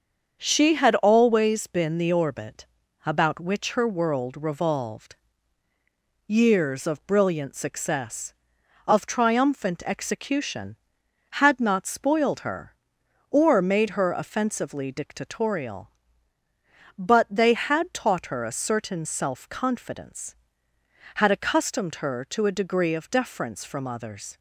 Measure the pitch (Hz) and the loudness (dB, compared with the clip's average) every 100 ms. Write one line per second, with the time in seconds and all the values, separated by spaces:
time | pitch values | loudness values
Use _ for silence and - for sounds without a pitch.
0 | _ _ _ _ - - 302 302 247 - | _ _ _ _ -4 2 4 6 4 4
1 | 202 226 240 220 220 220 - 180 160 165 | 6 6 6 4 2 -2 -4 -2 -2 0
2 | 170 175 156 120 107 - - _ _ _ | 0 2 0 -4 -14 -16 -20 _ _ _
3 | - 156 160 151 175 202 - - 233 180 | -4 2 0 0 -4 -4 -2 -2 -2 0
4 | 165 139 123 135 156 147 170 143 117 113 | 0 0 -4 -6 -6 0 0 0 -4 -10
5 | - - _ _ _ _ _ _ _ _ | -18 -20 _ _ _ _ _ _ _ _
6 | _ _ - 214 233 202 143 131 175 147 | _ _ -2 4 6 4 2 -2 -4 -6
7 | - 202 190 156 139 - 147 - - 147 | 0 2 4 0 -6 -6 -8 -6 -4 -4
8 | 117 - - _ _ _ _ _ - 208 | -4 -10 -14 _ _ _ _ _ 2 2
9 | - - 233 233 277 269 196 170 - 196 | 2 0 2 4 2 2 -4 -4 -6 -6
10 | - 214 - 185 - 117 98 104 _ _ | -6 -6 -4 -4 -4 -8 -10 -14 _ _
11 | _ _ _ - 285 277 226 190 - - | _ _ _ 4 4 4 0 0 -4 -4
12 | 277 311 262 151 117 90 - _ _ _ | 0 2 0 -2 -6 -8 -12 _ _ _
13 | _ _ _ 277 320 226 180 202 220 185 | _ _ _ 4 6 4 4 2 0 0
14 | 180 - 156 220 214 - 151 143 135 135 | -2 -2 -4 -2 -2 -4 -6 -4 -6 -6
15 | 143 - 139 - 220 190 123 95 101 _ | -10 -10 -12 -4 -2 -2 -6 -10 -16 _
16 | _ _ _ _ _ _ _ _ - - | _ _ _ _ _ _ _ _ -20 -10
17 | 180 233 - 208 233 233 - 302 349 - | 4 4 4 2 2 2 0 0 0 -2
18 | 226 180 - 127 113 - - 214 - 175 | -2 -2 -4 -6 -6 -6 -2 -2 -2 -8
19 | 156 - 147 127 - - 254 247 - - | -6 -4 -4 -6 -12 -6 -4 -4 -6 -12
20 | - - - _ _ _ _ _ _ _ | -12 -14 -16 _ _ _ _ _ _ _
21 | - - 208 196 - 320 - - 175 - | -14 0 0 2 0 0 0 -6 -6 -6
22 | 147 123 135 - 208 196 190 185 170 160 | -6 -6 -6 -2 -2 -2 -2 0 0 -2
23 | - - - - 123 98 - 147 131 117 | -2 -4 -4 -8 -8 -8 -10 -8 -8 -8
24 | 113 101 - - | -10 -12 -16 -18